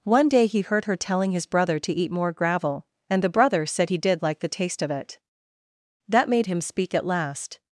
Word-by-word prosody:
One 255 +8 +5
day 250 -5 +6
he 215 -1 0
heard 210 +2 -1
her 200 -2 -1
telling 190 +1 -1
his 175 -3 -2
brother 180 -1 +1
to - - -3
eat 175 -1 -2
more 175 0 -1
gravel, 170 -3 -2 0.2
and 190 0 +1
the 190 - +3
brother 200 - +3
said 175 +4 -1
he 180 -2 -1
did 180 0 0
like 155 -1 -2
the 170 - -3
taste 180 +1 -4
of 150 -1 -3
it. 140 -2 -7 0.9
That 240 +4 +4
made 235 -4 +2
him 175 -2 -2
speak 180 +3 -4
at - - 0
last. 165 -7 -4
180 Hz, 225 wpm, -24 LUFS, 170-200 Hz, 0.9 s, day